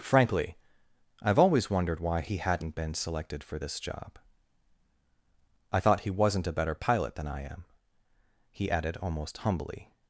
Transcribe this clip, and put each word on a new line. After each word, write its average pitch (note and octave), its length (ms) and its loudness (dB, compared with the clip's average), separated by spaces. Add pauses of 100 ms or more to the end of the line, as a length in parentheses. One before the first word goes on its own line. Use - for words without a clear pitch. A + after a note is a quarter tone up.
"Frankly, G2 560 4 (640)
I've G#2 180 4
always E3 300 6
wondered E2+ 320 0
why E2+ 200 0
he F#2 180 -4
hadn't E2 360 -2
been D#2+ 200 -6
selected D#2 480 -6
for D#2 160 -10
this D2 240 -8
job. - 380 -10 (1500)
I F#2+ 80 4
thought F#2 200 4
he G2+ 100 -4
wasn't G2 360 2
a E2+ 60 -2
better D#2+ 220 0
pilot F2+ 420 0
than D#2 100 -6
I C#2+ 160 -6
am," - 220 -12 (880)
he G2 180 -4
added D#2+ 280 0
almost D#2 400 -4
humbly. - 520 -4 (200)